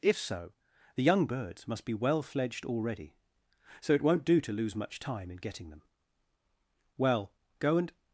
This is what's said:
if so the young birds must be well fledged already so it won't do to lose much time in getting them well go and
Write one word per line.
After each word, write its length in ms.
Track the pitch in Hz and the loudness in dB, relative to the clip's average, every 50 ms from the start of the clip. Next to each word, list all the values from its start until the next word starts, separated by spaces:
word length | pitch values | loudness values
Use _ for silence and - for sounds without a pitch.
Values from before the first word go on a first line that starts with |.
if 160 | - 196 214 | 4 2 2
so 360 | - - - 104 87 85 85 _ _ _ _ _ _ _ _ _ | 2 -2 -6 -6 -6 -8 -12 _ _ _ _ _ _ _ _ _
the 80 | - 131 | 4 4
young 240 | 156 185 202 160 | 6 6 6 4
birds 400 | - 120 135 117 87 - - - | 2 0 -4 -4 -6 -8 -10 -6
must 180 | - 117 104 - | -6 -6 -6 -4
be 80 | - 113 | -4 -4
well 280 | 101 117 135 156 160 | 0 2 2 2 0
fledged 440 | 139 - - 139 127 123 - - - | -2 -4 -2 -2 -2 -2 -4 -8 -6
already 500 | - 120 113 110 117 107 87 78 73 _ _ _ _ _ _ _ _ _ _ _ - - - | -4 -2 -2 -2 -2 -4 -6 -10 -16 _ _ _ _ _ _ _ _ _ _ _ -20 -20 -10
so 140 | - - 151 | 0 2 2
it 80 | 143 | 4
won't 240 | 139 147 175 165 131 | 4 4 2 2 4
do 160 | 165 170 160 | 4 4 4
to 100 | - - | 4 0
lose 240 | 104 104 113 110 95 | -4 -2 -2 -2 -2
much 240 | 107 104 - - - | -4 -6 -6 -10 -10
time 300 | - 143 123 101 92 90 | -8 -8 -6 -6 -8 -10
in 80 | 90 | -12
getting 320 | 90 - 110 90 - 90 80 | -10 -10 -10 -10 -10 -14 -14
them 140 | 76 76 _ _ _ _ _ _ _ _ _ _ _ _ _ _ _ _ _ _ _ _ _ _ _ | -16 -18 _ _ _ _ _ _ _ _ _ _ _ _ _ _ _ _ _ _ _ _ _ _ _
well 380 | - 131 131 123 107 101 - _ _ _ _ _ _ | 0 2 2 2 2 -2 -6 _ _ _ _ _ _
go 160 | - 143 160 | 0 2 2
and 160 | 175 180 165 _ _ _ _ | 2 0 -2 _ _ _ _